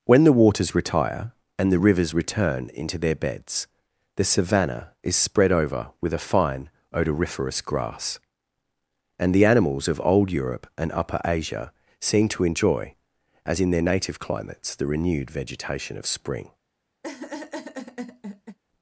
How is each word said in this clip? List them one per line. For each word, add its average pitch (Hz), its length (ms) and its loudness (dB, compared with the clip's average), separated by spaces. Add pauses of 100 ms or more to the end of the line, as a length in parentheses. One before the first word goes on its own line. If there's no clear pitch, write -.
When 131 180 8
the 160 100 8
waters 107 400 6
retire, 82 600 -2 (260)
and 98 120 2
the 90 60 4
rivers 87 400 4
return 80 580 -2
into 80 280 -8
their 80 160 0
beds, - 500 -6 (500)
the 95 80 0
Savannah 90 680 0 (100)
is 90 140 -2
spread 95 360 4
over 67 360 0 (120)
with 80 140 -2
a - 60 -4
fine 73 500 0 (240)
odoriferous 78 680 -2
grass; - 580 -6 (1000)
and 90 160 0
the 101 100 6
animals 87 440 2
of 80 160 -2
old 95 260 4
Europe 65 380 -4 (100)
and 80 140 -4
Upper - 340 -4
Asia 78 460 -4 (280)
seem 107 280 0
to - 160 -2
enjoy, 82 500 0 (500)
as 82 160 -2
in 92 120 2
their 85 120 2
native 90 380 -2
climates - 560 -10
the 69 100 -4
renewed 76 440 -2
vegetation 69 680 -10
of 50 100 -14
spring." - 440 -8 (2250)